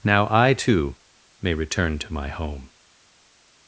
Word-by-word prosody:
''Now 105 0 +4
I 120 +5 +6
too 75 - +1 0.5
may 90 -3 0
return 80 0 -2
to 80 - -9
my 70 -3 -6
home!" 70 -3 -9
80 Hz, 130 wpm, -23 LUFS, 75-100 Hz, 0.5 s, I